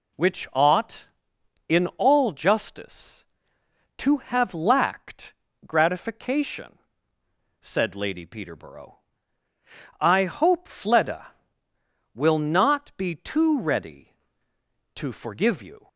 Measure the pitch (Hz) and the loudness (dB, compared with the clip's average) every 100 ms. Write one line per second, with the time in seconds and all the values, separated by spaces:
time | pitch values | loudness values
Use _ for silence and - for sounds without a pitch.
0 | _ - 180 - - 131 147 180 - - | _ -2 -2 -2 -6 4 4 4 0 -18
1 | _ _ _ _ _ _ - 165 180 - | _ _ _ _ _ _ 0 0 0 0
2 | 233 294 247 143 175 214 - - - - | 4 4 2 0 0 0 -4 -14 -16 -16
3 | - - _ _ _ _ _ _ _ - | -18 -20 _ _ _ _ _ _ _ -4
4 | - 285 - 247 240 165 170 269 147 - | 0 0 0 -2 -2 -2 2 2 0 -6
5 | - - - _ _ _ - 160 165 180 | -20 -20 -20 _ _ _ -2 2 2 2
6 | - - - 285 285 - 65 _ _ _ | -8 -8 -4 -4 -4 -8 -16 _ _ _
7 | _ _ _ _ _ _ - - 113 98 | _ _ _ _ _ _ -6 -2 -2 -2
8 | 101 87 85 113 87 80 73 71 - _ | -6 -6 -12 -14 -14 -14 -18 -18 -20 _
9 | _ _ _ _ _ _ _ - - _ | _ _ _ _ _ _ _ -20 -20 _
10 | 160 190 185 - 339 359 - - 202 233 | 2 2 0 2 2 2 -4 -10 2 2
11 | 139 85 - _ _ _ _ _ _ _ | 2 -8 -14 _ _ _ _ _ _ _
12 | _ 110 151 156 151 170 247 285 - - | _ 0 0 2 0 2 2 0 -6 -6
13 | 185 160 - 302 320 294 160 120 87 71 | -6 -6 -6 0 0 0 0 -2 -4 -18
14 | _ _ _ _ _ _ _ _ _ - | _ _ _ _ _ _ _ _ _ -10
15 | 143 113 117 107 214 160 92 71 _ | -10 -8 -12 -2 -2 -2 -12 -20 _